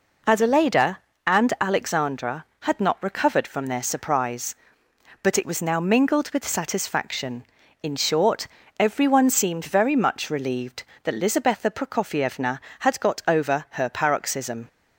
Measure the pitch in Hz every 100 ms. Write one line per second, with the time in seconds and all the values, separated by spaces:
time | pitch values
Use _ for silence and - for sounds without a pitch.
0 | _ _ - 220 226 277 311 156 139 190
1 | _ _ - 190 240 - 196 190 - 165
2 | 143 135 123 147 - _ - - 190 -
3 | 190 - 294 151 - 139 135 123 - 147
4 | - 143 123 120 - - _ _ _ _
5 | _ - 196 196 - 170 165 165 175 240
6 | 269 294 285 285 - - 165 196 - 156
7 | - - 131 120 - _ _ _ 156 143
8 | - 156 208 - - _ _ - 214 -
9 | 285 269 262 - 185 165 - 196 233 294
10 | 160 - - 147 131 123 123 - - -
11 | - 110 220 302 254 214 214 - 269 -
12 | - 151 131 - 127 131 - - 262 -
13 | 214 - - 160 139 139 - - 127 -
14 | 151 143 - 139 127 113 113 _ _